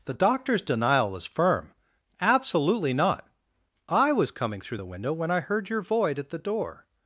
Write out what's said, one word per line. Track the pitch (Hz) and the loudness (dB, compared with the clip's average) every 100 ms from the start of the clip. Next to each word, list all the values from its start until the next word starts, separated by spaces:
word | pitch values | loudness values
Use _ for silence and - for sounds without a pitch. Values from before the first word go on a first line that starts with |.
The | - | -8
Doctor's | 127 190 254 262 226 | 2 2 2 0 -2
denial | - 117 120 139 107 | 0 0 4 4 2
was | 92 - | -4 -8
firm. | - 180 110 76 _ _ _ _ _ | 0 2 2 -4 _ _ _ _ _
"Absolutely | 185 254 262 170 147 226 151 | 0 0 2 0 2 0 0
not. | 127 175 - _ _ _ _ _ _ - | 2 2 0 _ _ _ _ _ _ -2
I | 180 285 | 2 2
was | 269 143 | 2 0
coming | - 117 101 | -2 -4 -4
through | - 113 | -8 -10
the | 92 | -8
window | 90 120 | -6 -4
when | 160 165 | -4 -2
I | 180 | -2
heard | 139 214 202 | 0 -4 -2
your | 220 | -6
void | 180 226 185 143 | -2 0 0 -2
at | 139 | -6
the | 160 | -8
door!" | 202 220 85 76 _ _ | -4 -4 -4 -8 _ _